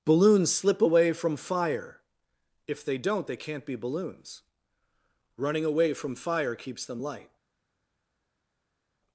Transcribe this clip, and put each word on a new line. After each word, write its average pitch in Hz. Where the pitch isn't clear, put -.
Balloons 180
slip -
away 170
from 160
fire. 160
If 143
they 139
don't 175
they 131
can't 151
be 131
balloons. 123
Running 151
away 156
from 135
fire 151
keeps -
them 123
light." 127